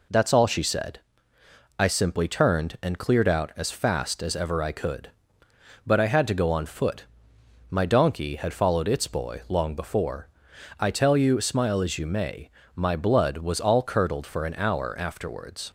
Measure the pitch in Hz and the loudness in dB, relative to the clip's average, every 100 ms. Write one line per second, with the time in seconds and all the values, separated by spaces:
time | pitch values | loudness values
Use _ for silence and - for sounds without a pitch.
0 | _ 110 110 127 117 - - - - - | _ 2 6 4 4 2 -2 -4 -6 -12
1 | _ _ _ _ _ - _ - 98 - | _ _ _ _ _ -20 _ 0 2 4
2 | 90 85 85 - 139 82 80 - 90 90 | 0 2 -2 4 4 4 -2 -4 -6 -4
3 | - 123 95 80 76 - 80 - 120 80 | 2 4 4 2 -2 -6 -8 -2 -2 0
4 | - - 82 82 85 82 78 - 80 69 | -4 -6 -6 -4 -2 -2 -4 -4 -6 -6
5 | - _ _ _ _ _ - - - 107 | -12 _ _ _ _ _ -20 -16 0 2
6 | 107 151 127 92 82 80 78 - 131 - | 4 2 0 0 2 0 -4 -2 -4 -4
7 | - - _ - _ - - 92 90 117 | -18 -20 _ -20 _ -20 -6 -2 4 4
8 | 160 - 73 71 90 - 95 85 80 135 | 4 0 -6 -4 -6 0 0 2 0 -2
9 | - 73 60 64 - 87 80 76 - 110 | -2 -6 -6 -10 -2 -2 0 -4 -2 -2
10 | 78 64 - _ _ - - - 104 - | -2 -6 -14 _ _ -20 -20 -4 -4 2
11 | 139 143 135 123 - 127 123 101 90 - | 2 4 4 2 0 -2 0 0 -2 -4
12 | 78 104 78 50 - - - - 90 85 | -4 -4 -4 -8 -18 -20 -16 -4 -2 0
13 | 95 123 76 76 82 85 104 120 - 110 | 2 4 2 -2 -4 -2 2 2 2 0
14 | 87 73 - 82 80 85 107 78 64 - | 0 -2 -6 -6 -6 -2 -2 -2 -4 -6
15 | 87 - 80 50 50 - - | -8 -8 -10 -10 -12 -14 -12